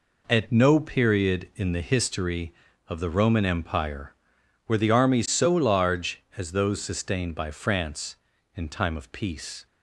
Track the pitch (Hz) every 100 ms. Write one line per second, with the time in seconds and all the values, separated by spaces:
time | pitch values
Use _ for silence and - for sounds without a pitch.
0 | _ _ - 117 - 113 131 156 151 -
1 | 117 104 95 92 - - 95 87 82 127
2 | - - 90 85 82 _ _ _ _ 82
3 | 87 90 110 113 95 87 82 87 76 71
4 | 69 _ _ _ _ _ - 110 107 117
5 | 131 123 107 - 175 175 127 98 90 90
6 | 85 - _ - 82 95 101 101 - 98
7 | - 92 87 82 78 - - 98 78 76
8 | - - _ _ _ - 82 - 87 78
9 | - - 104 73 - - - _